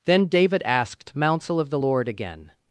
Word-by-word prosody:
Then 185 +3 +5
David 185 +2 +3
asked 125 -3 -2
counsel 160 +3 0
of 155 -3 -2
the 145 -1 -2
Lord 135 -3 0
again." 85 -8 -10
145 Hz, 175 wpm, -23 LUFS, 120-170 Hz, -, Then